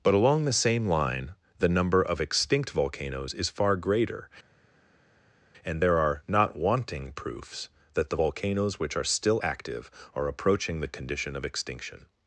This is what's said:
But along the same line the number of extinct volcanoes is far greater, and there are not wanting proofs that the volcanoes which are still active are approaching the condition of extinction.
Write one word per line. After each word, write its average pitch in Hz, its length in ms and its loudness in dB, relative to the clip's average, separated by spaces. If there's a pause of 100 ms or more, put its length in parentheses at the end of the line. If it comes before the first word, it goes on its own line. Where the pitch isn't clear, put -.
But 101 100 4
along 139 320 4
the 135 80 0
same 117 340 2
line 71 460 0 (260)
the 87 100 4
number 90 320 4
of 85 180 0
extinct - 520 0
volcanoes 69 640 -2
is 92 120 -4
far 101 280 2
greater, 98 560 0 (1300)
and 80 160 -2
there 87 200 6
are 76 280 2
not 104 300 2
wanting 82 560 -2
proofs - 560 -10 (240)
that 78 160 0
the 78 80 -2
volcanoes 98 640 0
which 73 180 -4
are - 60 -2
still - 400 0
active 65 480 -6 (240)
are 71 140 -2
approaching 82 540 0
the 73 60 -4
condition 71 460 -8
of 69 120 -6
extinction. 65 640 -10 (180)